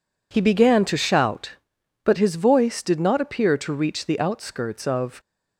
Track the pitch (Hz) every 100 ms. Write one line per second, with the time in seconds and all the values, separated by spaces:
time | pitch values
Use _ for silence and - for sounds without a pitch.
0 | _ _ _ 220 196 196 240 226 196 160
1 | - 170 120 - - - _ _ _ _
2 | - 202 208 165 214 277 233 - - 160
3 | 175 277 285 - 208 143 - 143 151 -
4 | - 156 165 220 - - 117 110 143 127
5 | 123 - _ _ _